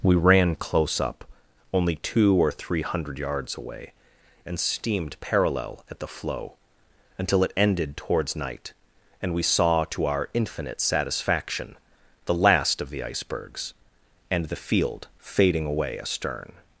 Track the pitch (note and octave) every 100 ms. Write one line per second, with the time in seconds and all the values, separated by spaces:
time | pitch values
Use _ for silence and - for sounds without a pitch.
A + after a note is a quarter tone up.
0 | F#2+ F2+ F2+ F#2+ F2+ D#2+ - E2+ D#2 -
1 | C2 - - - _ _ _ F#2+ F2 D#2+
2 | - A#2 G#2 F#2 D#2 - - E2+ - F2
3 | D2 C#2 C#2 C#2+ B1+ - A#1+ A1+ - _
4 | _ _ _ _ - F2+ - - A#2 G2+
5 | D#2 - - G#2+ F2 C2+ A1 G#1+ - -
6 | - - D#2+ C2 G#1+ - _ _ _ _
7 | _ - F#2+ F#2+ F#2 - G#2 F2+ D2+ C#2+
8 | - E2+ D2 D#2 C2+ A#1 - _ _ _
9 | _ _ F#2 E2+ E2+ - E2+ E2 D#2+ -
10 | D2+ C#2+ - A#2 A2 - C#2 - - D#2+
11 | C2+ - - E2 - - A#1 - _ _
12 | _ _ - F2 G2 E2 C2+ - C#2+ C#2+
13 | A#1 A#1 - A1+ G1+ - - - _ _
14 | _ _ _ F2+ D#2+ E2 - G#2 C#2+ G#1+
15 | - _ - - F#2+ D#2+ D2+ D2 C#2 G#1+
16 | - - D2 A#1 G1+ - _ _